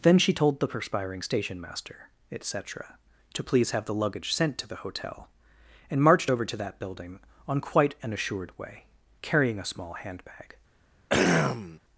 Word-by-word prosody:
Then 170 +2 +9
she 185 +1 +5
told 150 -3 +3
the 140 - +1
perspiring 95 -5 -5
station 95 0 -3
master, 85 - -11 0.2
et - - -9
cetera, - - -7 0.4
to - - -3
please 125 -3 +3
have 110 -3 -1
the 110 - -5
luggage 105 -1 -2
sent 160 -5 +1
to - - -5
the - - -11
hotel, - - -9 0.6
and 140 - +1
marched 160 -2 +7
over 120 -3 +2
to 120 - -5
that 100 -3 -8
building 95 -1 -10 0.3
on 140 -1 0
quite 145 -2 +3
an 110 - -5
assured 95 -3 -5
way, - - -13 0.4
carrying 115 -6 +2
a 95 - -10
small 85 -2 -7
handbag. 90 -3 -13
110 Hz, 165 wpm, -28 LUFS, 95-140 Hz, 0.6 s, Then